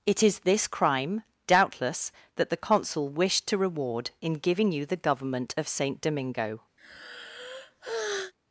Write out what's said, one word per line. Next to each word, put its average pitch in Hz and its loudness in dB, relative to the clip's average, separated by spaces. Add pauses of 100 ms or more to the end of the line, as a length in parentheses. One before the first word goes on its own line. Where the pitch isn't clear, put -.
It - 4
is 208 4
this 196 4
crime, 156 0 (240)
doubtless, - 2 (240)
that - 0
the 175 -2
Consul 160 0
wished 175 0
to 208 0
reward 143 -2 (100)
in 160 0
giving 180 2
you 147 -2
the 185 -2
government 135 -2
of 156 -4
Saint - -4
Domingo." 127 -2 (1900)